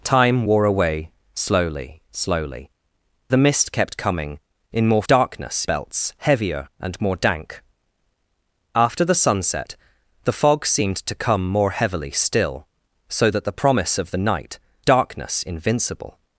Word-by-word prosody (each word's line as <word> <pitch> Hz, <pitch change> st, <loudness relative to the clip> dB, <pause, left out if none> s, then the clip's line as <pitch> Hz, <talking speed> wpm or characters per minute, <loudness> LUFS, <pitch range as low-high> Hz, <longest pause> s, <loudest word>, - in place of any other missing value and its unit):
Time 125 Hz, -3 st, +4 dB
wore 105 Hz, 0 st, +4 dB
away 85 Hz, -6 st, +1 dB, 0.2 s
slowly, 80 Hz, -6 st, -2 dB
slowly; 80 Hz, -8 st, -4 dB, 0.6 s
the 130 Hz, +1 st, +4 dB
mist 145 Hz, 0 st, +4 dB
kept -, -, -1 dB
coming 75 Hz, -6 st, -4 dB, 0.3 s
in 115 Hz, 0 st, +1 dB
more 110 Hz, -2 st, +3 dB
darkness 95 Hz, -, +1 dB
belts, -, -, -2 dB
heavier 95 Hz, -, 0 dB
and 95 Hz, 0 st, -8 dB
more 95 Hz, -3 st, -1 dB
dank. 80 Hz, -3 st, -2 dB, 1.1 s
After 120 Hz, +9 st, +3 dB
the 185 Hz, -, +3 dB
sunset 100 Hz, -, +1 dB, 0.5 s
the -, -, 0 dB
fog 150 Hz, +2 st, +3 dB
seemed 95 Hz, -, +2 dB
to -, -, -4 dB
come 100 Hz, -6 st, 0 dB
more 100 Hz, +1 st, +2 dB
heavily 95 Hz, -9 st, -3 dB
still, -, -, 0 dB, 0.4 s
so 115 Hz, -2 st, +2 dB
that 105 Hz, 0 st, -3 dB
the 105 Hz, -, -3 dB
promise 135 Hz, -3 st, +1 dB
of 90 Hz, -2 st, -5 dB
the 90 Hz, -, -5 dB
night 100 Hz, -4 st, -2 dB, 0.2 s
darkness -, -, +1 dB
invincible. 95 Hz, +7 st, -4 dB
100 Hz, 135 wpm, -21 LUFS, 85-115 Hz, 1.1 s, Time